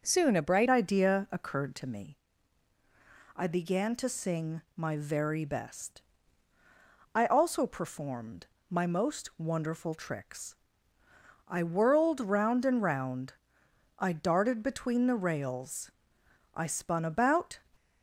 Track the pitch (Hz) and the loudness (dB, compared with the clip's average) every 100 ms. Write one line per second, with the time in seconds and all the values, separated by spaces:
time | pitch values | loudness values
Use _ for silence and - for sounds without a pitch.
0 | - 370 320 185 151 185 247 254 185 196 | 2 2 4 4 4 2 4 4 4 4
1 | 190 196 196 180 - 139 139 143 131 104 | 4 4 -2 -8 -4 -4 -4 -8 -10 -10
2 | 101 143 _ _ _ _ _ _ _ _ | -12 -20 _ _ _ _ _ _ _ _
3 | - - - - 180 175 170 185 214 240 | -20 -20 -18 -4 -2 -2 0 0 0 -2
4 | 254 - 196 170 160 160 _ - 160 151 | -4 -4 -2 -2 -4 -6 _ -6 -4 -4
5 | 147 151 151 156 147 135 117 - - - | -2 0 0 -2 -2 -6 -6 -12 -16 -16
6 | _ _ _ _ _ _ _ _ - _ | _ _ _ _ _ _ _ _ -20 _
7 | _ 220 233 262 339 - 254 - 165 - | _ 0 4 4 4 0 -2 -2 -8 -6
8 | 143 123 113 90 - _ _ 175 175 175 | -8 -8 -10 -14 -20 _ _ -2 0 0
9 | 254 - - - 160 165 156 165 170 156 | 0 -4 -14 -8 -2 -2 -2 -4 -6 -8
10 | - 110 - - - - _ _ _ _ | -8 -10 -10 -16 -16 -18 _ _ _ _
11 | _ - - _ _ 180 170 175 233 302 | _ -20 -20 _ _ -4 -2 2 4 6
12 | 330 269 202 202 214 247 262 247 190 135 | 4 0 0 2 2 2 2 2 2 0
13 | 131 127 131 _ _ _ _ _ _ _ | -2 -6 -8 _ _ _ _ _ _ _
14 | 185 160 185 170 214 233 262 254 254 240 | -2 0 2 4 4 0 -4 -4 -2 2
15 | 247 240 180 156 135 127 131 - - _ | 2 2 0 0 -2 -6 -8 -12 -12 _
16 | _ _ _ _ _ - 165 - - 165 | _ _ _ _ _ -6 -4 -4 -2 -2
17 | 165 160 254 330 - - _ _ _ _ | 0 2 4 4 0 -16 _ _ _ _